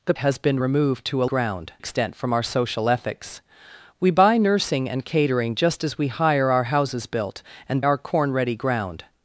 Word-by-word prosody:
The 175 Hz, -, +3 dB
has 140 Hz, -2 st, 0 dB
been 140 Hz, -3 st, 0 dB
removed 130 Hz, -1 st, 0 dB
to 130 Hz, -1 st, -1 dB
a -, -, +3 dB
ground 115 Hz, -10 st, -3 dB
extent -, -, -4 dB
from 125 Hz, -2 st, -4 dB
our 115 Hz, 0 st, +2 dB
social 115 Hz, -1 st, -1 dB
ethics. 125 Hz, 0 st, -3 dB, 0.6 s
We 185 Hz, 0 st, +5 dB
buy 195 Hz, +6 st, +6 dB
nursing 195 Hz, -, +1 dB
and 130 Hz, -1 st, -5 dB
catering 130 Hz, -7 st, 0 dB
just 165 Hz, +4 st, 0 dB
as 150 Hz, -, -3 dB
we 145 Hz, -2 st, -1 dB
hire 140 Hz, -2 st, +2 dB
our 125 Hz, -1 st, +3 dB
houses 130 Hz, -3 st, -1 dB
built 105 Hz, -5 st, -5 dB, 0.3 s
and 135 Hz, +1 st, -1 dB
our 145 Hz, 0 st, +4 dB
corn 145 Hz, +1 st, -1 dB
ready 125 Hz, -3 st, -1 dB
ground. 110 Hz, -8 st, -3 dB
130 Hz, 190 wpm, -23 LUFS, 120-145 Hz, 0.6 s, buy